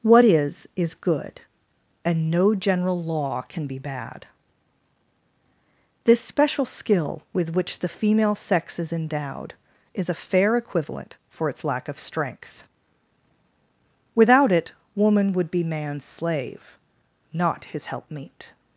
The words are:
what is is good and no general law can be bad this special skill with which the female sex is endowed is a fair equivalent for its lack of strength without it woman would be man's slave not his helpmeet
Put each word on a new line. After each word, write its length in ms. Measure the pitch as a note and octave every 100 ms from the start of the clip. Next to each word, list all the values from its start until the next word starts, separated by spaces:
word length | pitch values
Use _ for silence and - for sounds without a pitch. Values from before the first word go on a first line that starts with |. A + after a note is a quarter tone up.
what 220 | A3 A3+
is 420 | A#3+ D#3+ C#3+ - - -
is 160 | E3+
good 480 | - - D3+ - - - _ _ _ _ _ F3
and 240 | E3 D#3+
no 260 | E3+ G3 G#3
general 480 | G3 F3+ F3+ F3+
law 380 | E3 D#3+ C#3 B2+
can 240 | - E3 C#3+
be 120 | C3+
bad 500 | C#3+ C3 A#2 - - _ _ _ _ _ _ _ _ _ _ _ _ _ _ _ _ _ -
this 160 | A#3
special 420 | - - D4 -
skill 640 | C4 - - F#3+ D3+ - _
with 200 | F3+ E3
which 260 | E3 F3 -
the 80 | F3
female 480 | - G#3+ G#3+ G#3+ G#3
sex 420 | - F3 - -
is 140 | E3
endowed 640 | E3 D#3 D3+ C#3+ C3 - - _ _ _ -
is 120 | F3
a 60 |
fair 420 | D#3+ - F#3 G3+ A#3+
equivalent 600 | A#3 E3+ C#3+ C3+ - - _
for 220 | - D#3
its 140 | -
lack 240 | D#3 B2+ -
of 100 | C#3
strength 680 | - - C#3 - - - - _ _ _ _ _ _ _ _ _ _ _ _ _ _
without 380 | - A3+ B3+ C4+
it 200 | F3 - - _
woman 380 | G3+ G#3+ G#3 G3
would 180 | F#3 E3
be 140 | F3
man's 400 | E3 D#3 D3 C#3+
slave 720 | - - E3 D#3 B2 - - - _ _ _ _ _
not 320 | D#3+ F3 - -
his 200 | D3+ -
helpmeet 640 | B2+ _ D3+ C#3+ _ - _ _